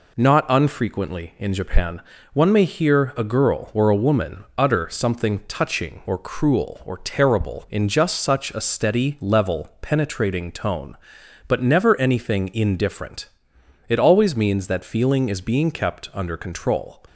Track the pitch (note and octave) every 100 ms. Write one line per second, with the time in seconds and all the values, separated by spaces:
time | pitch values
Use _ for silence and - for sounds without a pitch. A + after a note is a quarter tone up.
0 | _ - C3 D3+ - C3 C#3+ - A2+ -
1 | F#2+ F2 E2 - G2+ F#2+ F2+ G2 F2 E2+
2 | - - - C#3 E3+ G#3+ E3+ - D#3 C#3+
3 | C3 - G#2+ B2 C3+ D2+ - G#2+ G#2+ G2+
4 | B2+ C#3 D2+ B1+ - - C3+ G2 E2 -
5 | A#2+ A#2 A2 G2+ - - E3+ - D#2+ -
6 | - F#2 - - D3+ A#2 - - - F#2
7 | - - C#3 G#2 - B1 - G#2 G#2 D3+
8 | F3 - - C3+ - - - - A2 A#2
9 | C3+ C#3+ G2 A2 F#2+ D#2+ - _ - D3+
10 | D3 - G#2 F2+ E2+ - G#2+ E2+ C#2 -
11 | - - - - - A#2+ B2 D#3+ A3+ G#3
12 | C3 B2 - G2+ F#2+ A2+ G#2+ F2+ G2+ -
13 | - - - _ _ _ _ _ _ A#2
14 | C3 F#3+ G#3 A#2+ G#2 G2 F#2 F#2 - A2+
15 | B2+ C#3 B2+ F#2+ F2+ B2 D#3+ D#3+ F#2 -
16 | - G2 F2+ E2 F#2 E2+ - E2+ - -
17 | -